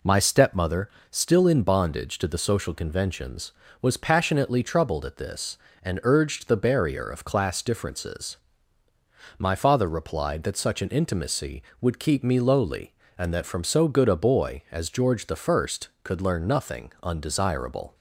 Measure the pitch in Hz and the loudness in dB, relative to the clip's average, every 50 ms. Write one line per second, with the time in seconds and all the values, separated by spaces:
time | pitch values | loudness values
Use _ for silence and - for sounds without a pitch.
0 | _ 98 98 101 - - - - 135 - - 95 85 78 80 90 101 - _ - | _ 4 2 4 4 4 6 6 4 4 4 0 0 0 0 -2 -4 -6 _ -20
1 | _ _ - - - - 170 180 185 175 165 135 92 95 95 95 90 82 71 - | _ _ -6 -6 0 4 4 6 6 6 4 4 4 4 4 4 4 2 -2 -4
2 | 58 65 - - - 80 82 85 - - 101 98 - 90 80 - 87 78 78 92 | -6 -8 -4 -4 -2 -2 -2 -2 0 2 0 0 0 -4 -6 -4 -6 -2 0 0
3 | 98 95 - - 69 65 57 - - - _ _ _ - - _ - 131 123 - | 0 0 -2 -6 -10 -10 -10 -12 -12 -14 _ _ _ -20 -12 _ 0 0 0 0
4 | - - 160 170 165 - 165 143 135 - 120 123 123 - - 170 165 117 85 73 | 2 4 4 4 4 2 0 0 0 0 0 -2 -2 0 0 0 2 2 -2 -4
5 | 65 62 - - 67 - - - - - - _ _ - _ _ - 92 90 95 | -4 -8 -10 -10 -12 -10 -10 -10 -10 -10 -12 _ _ -20 _ _ -6 -6 -6 0
6 | - 120 139 151 156 147 - - - - 120 98 - 120 139 131 90 73 65 65 | 2 4 4 4 4 2 -4 -10 0 0 0 2 2 2 2 2 0 0 -2 -6
7 | 60 52 58 - - - - 104 98 95 87 - - - 113 - - 69 - - | -8 -8 -10 -10 -8 -2 0 0 0 0 -2 -4 -4 -4 -4 -4 -4 -8 -8 -8
8 | - - - - - - - _ _ _ _ _ _ _ _ _ _ _ _ _ | -12 -12 -12 -10 -12 -14 -14 _ _ _ _ _ _ _ _ _ _ _ _ _
9 | _ _ _ _ - - - - 98 95 95 - - 139 143 127 101 82 80 80 | _ _ _ _ -20 -20 -10 -4 -2 -2 0 2 4 4 4 4 2 0 -2 -4
10 | - - - 76 73 71 78 80 - 101 - - - 107 104 - 101 90 - 139 | -6 -4 -4 -2 -2 -2 -4 -4 -4 -4 -4 -2 -2 -2 -2 -2 -4 -2 -2 -2
11 | 165 - - 90 71 - - - - 69 67 - - - _ _ - 123 120 - | -2 -2 -2 -4 -4 -4 -6 -6 -6 -8 -10 -12 -14 -18 _ _ 0 0 0 0
12 | - 156 147 135 - 123 127 127 120 127 135 139 113 78 60 50 - - _ _ | 0 0 0 2 2 0 2 2 4 4 4 4 2 0 -4 -8 -10 -14 _ _
13 | _ _ _ - 90 87 82 87 85 - - 90 87 - - 151 165 160 123 143 | _ _ _ -6 -4 -2 -2 -2 -4 -4 -6 -4 -4 0 2 2 2 4 4 4
14 | 131 113 92 80 - 120 135 104 76 65 - 71 _ _ - 80 82 - - 127 | 4 4 4 4 4 2 2 2 0 -2 -6 -10 _ _ -8 -8 -8 -6 -2 0
15 | 127 127 123 104 - - - - - - 175 120 69 - - - - - _ _ | 2 2 2 0 -2 -8 -8 -6 -2 0 0 0 0 -2 -6 -10 -10 -16 _ _
16 | _ - 95 85 95 95 90 82 82 95 135 147 - - 62 60 58 - - _ | _ -6 -4 -2 0 0 0 0 0 0 0 0 -2 -4 -10 -10 -12 -16 -20 _
17 | - 90 87 80 73 - - - 98 95 85 65 62 64 - 50 50 - _ _ | -6 -4 -4 -4 -4 -4 -2 0 0 0 0 -2 -4 -6 -8 -8 -10 -10 _ _